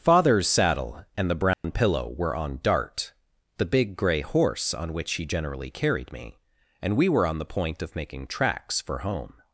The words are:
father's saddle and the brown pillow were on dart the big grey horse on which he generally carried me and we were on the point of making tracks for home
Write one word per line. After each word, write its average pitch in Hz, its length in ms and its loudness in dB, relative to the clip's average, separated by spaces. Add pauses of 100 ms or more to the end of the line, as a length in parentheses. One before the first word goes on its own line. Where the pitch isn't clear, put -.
father's 160 460 6
saddle 69 580 0 (140)
and 92 120 0
the 85 60 2
brown 87 360 0
pillow 65 440 0
were 82 180 -2
on 71 280 -4
dart - 500 0 (460)
the 101 80 0
big 101 320 0
grey 82 240 2
horse - 520 0
on 82 200 -6
which 80 180 -4
he 82 140 -4
generally 69 440 -4
carried 131 440 -4
me 117 240 -14 (440)
and 101 140 0
we 180 140 4
were 113 160 4
on 80 120 0
the 76 60 -4
point 80 380 -4
of 82 160 -8
making 69 300 -8
tracks - 520 -4
for 65 200 -6
home 90 420 -8 (120)